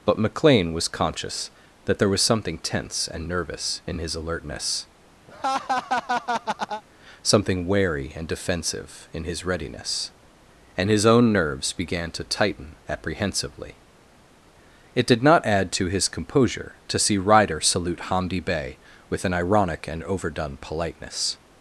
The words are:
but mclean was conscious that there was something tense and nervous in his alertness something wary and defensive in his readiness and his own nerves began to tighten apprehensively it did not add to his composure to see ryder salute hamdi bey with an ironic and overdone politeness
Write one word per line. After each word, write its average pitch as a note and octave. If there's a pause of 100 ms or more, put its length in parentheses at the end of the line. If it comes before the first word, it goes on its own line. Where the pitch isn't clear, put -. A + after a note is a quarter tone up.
but E2
mclean G#2+
was E2
conscious - (340)
that G2
there G#2
was G2
something G2+
tense -
and E2
nervous -
in E2
his D#2+
alertness D#2+ (2250)
something F#2+
wary E2+
and E2
defensive -
in D#2+
his E2+
readiness D#2 (680)
and F#2+
his G#2+
own A#2
nerves D2+
began E2+
to -
tighten D2+ (120)
apprehensively - (1160)
it B2
did A#2
not D#3
add G2
to F#2+
his F2+
composure - (100)
to -
see -
ryder F#2+
salute F2
hamdi F#2
bey D#2 (300)
with -
an F#2
ironic F2+
and D#2+
overdone E2
politeness - (240)